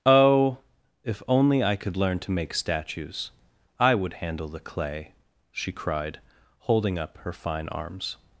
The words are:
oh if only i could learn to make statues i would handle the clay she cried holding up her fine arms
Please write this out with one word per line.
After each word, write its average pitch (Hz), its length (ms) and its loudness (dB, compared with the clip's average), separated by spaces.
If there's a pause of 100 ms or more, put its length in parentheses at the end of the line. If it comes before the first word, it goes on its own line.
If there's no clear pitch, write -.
oh 135 520 6 (460)
if 110 240 -4
only 135 360 4
i 101 120 2
could 98 200 -6
learn 95 240 2
to - 120 -6
make 85 220 -2
statues - 800 -6 (480)
i 127 160 4
would 92 180 -4
handle 82 340 -6
the 78 120 -10
clay 78 540 -8 (380)
she - 200 -8
cried 78 480 -6 (400)
holding 104 380 0
up 80 220 -8
her 87 140 -8
fine 78 360 -6
arms 82 480 -10 (240)